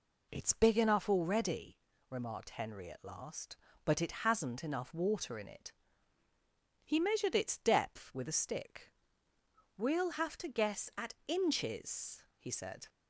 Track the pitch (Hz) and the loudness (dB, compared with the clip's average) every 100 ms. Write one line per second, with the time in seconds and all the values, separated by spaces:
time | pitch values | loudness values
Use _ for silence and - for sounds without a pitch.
0 | _ _ _ - - - 226 214 220 208 | _ _ _ -4 -2 6 6 6 4 4
1 | - 190 165 214 190 131 - - _ _ | 4 2 4 2 0 -4 -6 -20 _ _
2 | _ 127 120 104 - - 110 104 87 76 | _ -6 -4 -6 -8 -6 -6 -6 -10 -10
3 | 95 - 143 - - - - _ - 151 | -12 -12 -10 -10 -12 -16 -20 _ 0 2
4 | 165 - 220 226 135 120 156 135 131 160 | 0 0 0 2 0 -4 -2 -4 -4 0
5 | 185 214 - 113 101 - - _ _ _ | 0 0 -2 -8 -10 -14 -18 _ _ _
6 | _ _ _ _ _ _ _ _ - 311 | _ _ _ _ _ _ _ _ 0 2
7 | 370 427 403 202 - - 240 185 - - | 4 2 4 2 0 0 4 4 4 -10
8 | - 131 127 - - 208 - - - _ | -10 -6 -2 -2 -2 -4 -6 -18 -20 _
9 | _ _ _ _ _ _ _ - 240 330 | _ _ _ _ _ _ _ -2 0 2
10 | 370 311 320 - 320 233 214 196 - - | 0 0 -4 -2 -4 2 2 0 -8 -8
11 | 240 - - 349 359 - 110 104 - - | -10 -10 -2 2 4 2 0 -4 -6 -8
12 | - - - _ 131 - 92 101 - _ | -10 -12 -20 _ -8 -6 -6 -10 -16 _